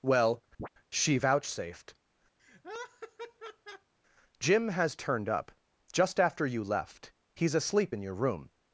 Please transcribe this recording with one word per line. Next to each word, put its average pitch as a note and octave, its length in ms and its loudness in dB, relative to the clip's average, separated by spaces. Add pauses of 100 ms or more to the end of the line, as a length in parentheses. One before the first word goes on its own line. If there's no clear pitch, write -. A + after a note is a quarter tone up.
"Well," A#2+ 400 4 (440)
she - 300 2
vouchsafed, B2+ 760 -2 (2500)
"Jim A3 300 2
has E3+ 260 -2
turned A2 320 -2
up G2+ 240 -2 (400)
just F3+ 260 2
after F3 260 2
you A#2+ 200 -2
left. G2 480 -4 (240)
He's E3 180 2
asleep F3+ 400 0
in G2+ 120 -6
your F#2+ 100 -6
room." F#2+ 380 -2 (220)